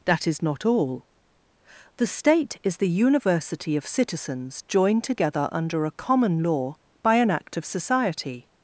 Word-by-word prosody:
That 175 -2 +2
is 160 -3 -1
not 155 +3 -3
all. 155 - +1 0.9
The 240 -3 +1
State 300 - +2
is 195 -4 -1
the 195 0 +1
university 180 - +1
of 150 - -3
citizens 140 - -4
joined 205 +3 +3
together 155 - -1
under 165 -1 -2
a 155 - -4
common 230 - +1
law 150 -4 -1 0.3
by 225 0 +5
an 235 -3 +4
act 165 -1 -3
of 165 - -5
society. 170 - -2
170 Hz, 155 wpm, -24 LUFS, 150-225 Hz, 0.9 s, by